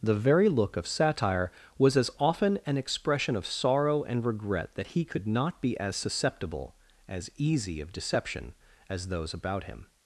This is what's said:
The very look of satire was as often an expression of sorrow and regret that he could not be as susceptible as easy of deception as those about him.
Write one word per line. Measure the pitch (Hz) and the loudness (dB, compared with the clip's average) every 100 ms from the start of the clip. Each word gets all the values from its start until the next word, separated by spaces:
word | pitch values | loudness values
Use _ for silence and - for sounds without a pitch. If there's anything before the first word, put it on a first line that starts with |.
The | 110 | 2
very | 107 123 165 208 | 4 6 6 6
look | 131 101 - | 4 2 -2
of | - | -6
satire | - 156 151 104 92 90 - - - | 2 2 2 0 2 0 -6 -20 4
was | 135 | 6
as | 131 123 - | 6 2 0
often | 147 170 202 202 | 0 2 0 0
an | - 139 | -2 -4
expression | - - - 143 - | -2 -4 0 0 0
of | 110 | -2
sorrow | - - 127 135 147 147 | -2 0 2 4 2 0
and | - 120 | 0 0
regret | 117 110 104 92 - | 0 -2 -2 -2 -2
that | - 95 | -8 -2
he | 175 | -2
could | 165 104 104 | -2 -4 0
not | 113 151 - | 0 0 -2
be | 127 - | -2 -2
as | 98 | -4
susceptible | - 101 - 139 - 85 78 65 _ _ _ - | -4 -4 -2 -2 -2 -8 -6 -10 _ _ _ -10
as | 92 - - | -10 -10 -4
easy | 147 151 98 78 | 0 0 -2 -8
of | 76 | -8
deception | 90 - 117 - - 57 - _ _ _ | -8 -4 -4 -4 -10 -10 -16 _ _ _
as | 95 92 | -8 -4
those | 87 80 | -4 -4
about | 82 - 98 | -6 -6 -6
him. | - - - _ | -6 -14 -18 _